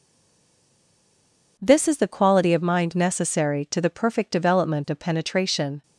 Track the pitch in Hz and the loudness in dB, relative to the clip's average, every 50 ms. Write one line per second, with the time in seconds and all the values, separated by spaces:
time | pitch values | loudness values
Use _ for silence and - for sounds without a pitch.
0 | _ _ _ _ _ _ _ _ _ _ _ _ _ _ _ _ _ _ _ _ | _ _ _ _ _ _ _ _ _ _ _ _ _ _ _ _ _ _ _ _
1 | _ _ _ _ _ _ _ _ _ _ _ _ 196 202 277 311 - 330 294 - | _ _ _ _ _ _ _ _ _ _ _ _ 4 4 6 6 6 -2 0 0
2 | 208 190 - - 202 190 196 190 175 175 170 165 175 175 175 180 175 170 - 180 | -2 -4 0 2 4 4 4 4 4 2 2 2 0 0 0 0 -2 -2 0 0
3 | 175 185 - - 175 - - 170 151 147 143 143 143 _ - 170 165 170 _ - | 0 0 0 -2 -4 -2 0 0 0 0 0 -4 -4 _ -4 -2 -2 -2 _ -2
4 | - 233 - - 202 _ - 175 170 175 180 185 165 156 156 147 147 - 151 _ | -4 -2 -2 -2 -6 _ -4 -2 0 2 2 2 0 0 -4 -4 -4 -6 -8 _
5 | - 180 165 160 156 - - 190 185 185 - - 151 139 143 147 _ _ _ | -4 -4 -4 -4 -4 -2 -4 -2 -2 -2 -4 -4 -4 -6 -8 -12 _ _ _